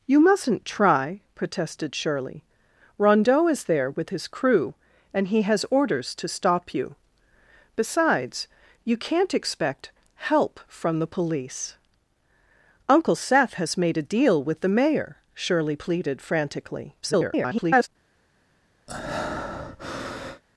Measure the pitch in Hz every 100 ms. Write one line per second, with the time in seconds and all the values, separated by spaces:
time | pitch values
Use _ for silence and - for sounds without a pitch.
0 | - 285 339 392 - 190 - - 202 143
1 | 135 202 _ - 175 - 156 - 151 -
2 | 165 143 131 160 _ _ _ _ _ -
3 | 208 208 214 277 339 277 - 156 131 143
4 | 165 175 - - 262 208 120 - _ _
5 | _ 196 190 220 202 214 - 269 277 135
6 | - - 175 - 190 175 - 147 - -
7 | _ _ _ _ _ _ _ - 226 330
8 | 320 170 131 - - _ _ _ - 233
9 | - 330 381 - - - 151 - - _
10 | _ _ - 302 - - - - 170 160
11 | 160 - 170 156 127 - - - _ _
12 | _ _ _ _ _ _ _ _ - 294
13 | 320 165 - 262 254 - 165 - 175 160
14 | 143 214 285 160 135 160 185 208 294 247
15 | - - _ - - 175 151 147 - 175
16 | 151 135 - 165 143 156 - 139 147 _
17 | - 208 151 294 127 214 170 254 - _
18 | _ _ _ _ _ _ _ _ - -
19 | - - - - - 1077 - - - -
20 | - - - - _